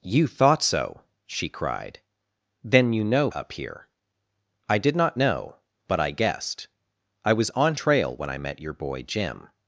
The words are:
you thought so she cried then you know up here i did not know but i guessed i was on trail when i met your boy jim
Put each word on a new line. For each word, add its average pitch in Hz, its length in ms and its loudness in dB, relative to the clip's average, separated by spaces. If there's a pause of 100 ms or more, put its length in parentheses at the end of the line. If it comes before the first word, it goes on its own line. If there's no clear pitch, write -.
you 127 260 2
thought 143 360 4
so 58 380 -2 (240)
she - 240 -6
cried 53 500 -6 (640)
then 123 300 4
you 110 100 2
know 123 280 2
up - 200 -10
here - 360 -12 (800)
i 107 100 4
did 139 160 2
not 170 220 0
know 110 400 0 (300)
but 92 140 0
i 76 100 0
guessed - 580 -4 (560)
i 107 80 2
was 110 180 0
on 156 260 0
trail 110 420 0
when 71 140 -6
i 67 80 -8
met 71 220 -8
your 78 120 -8
boy 69 300 -8
jim 65 460 -6 (200)